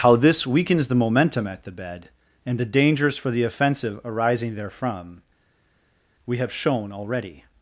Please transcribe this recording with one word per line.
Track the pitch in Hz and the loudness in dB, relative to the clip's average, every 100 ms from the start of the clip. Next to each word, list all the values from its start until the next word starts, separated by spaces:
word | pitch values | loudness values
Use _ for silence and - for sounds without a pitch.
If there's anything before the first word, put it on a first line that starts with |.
How | 123 | 6
this | 117 147 160 131 | 6 4 2 0
weakens | 139 180 170 131 | 0 2 0 2
the | |
momentum | 123 113 120 165 127 | 2 2 2 2 0
at | 101 92 | -6 -8
the | - | -14
bed, | 92 90 87 85 _ _ _ | -12 -12 -12 -16 _ _ _
and | - 123 | -6 -4
the | |
dangers | 120 135 147 143 143 - | 0 4 4 4 0 0
for | 135 | -4
the | 120 | 0
offensive | 117 - 143 139 113 104 120 | -2 0 0 0 -4 -8 -8
arising | 110 117 120 117 107 | 0 0 0 -2 -6
therefrom, | 101 - 127 95 87 87 _ _ _ _ _ _ _ _ _ _ - | -10 -6 -6 -6 -12 -20 _ _ _ _ _ _ _ _ _ _ -6
we | 123 | -4
have | 123 | -4
shown | - 156 127 101 | -2 0 0 -2
already. | 101 104 123 98 71 _ _ | -10 -6 -6 -6 -16 _ _